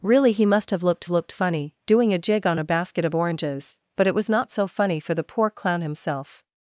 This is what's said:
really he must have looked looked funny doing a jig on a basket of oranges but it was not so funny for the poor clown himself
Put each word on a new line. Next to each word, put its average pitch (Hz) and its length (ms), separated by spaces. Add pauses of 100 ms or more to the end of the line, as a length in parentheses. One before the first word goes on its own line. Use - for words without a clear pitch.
really 247 300
he 208 160
must 208 240
have 180 100
looked 175 280
looked 175 240
funny 160 420 (120)
doing 226 260
a 185 60
jig 208 280
on 170 120
a 156 60
basket 165 420
of 156 80
oranges 160 640 (200)
but 190 100
it 190 80
was 214 140
not 220 240
so 196 160
funny 185 320
for 170 140
the 156 100
poor 214 260
clown 175 300
himself 151 640 (180)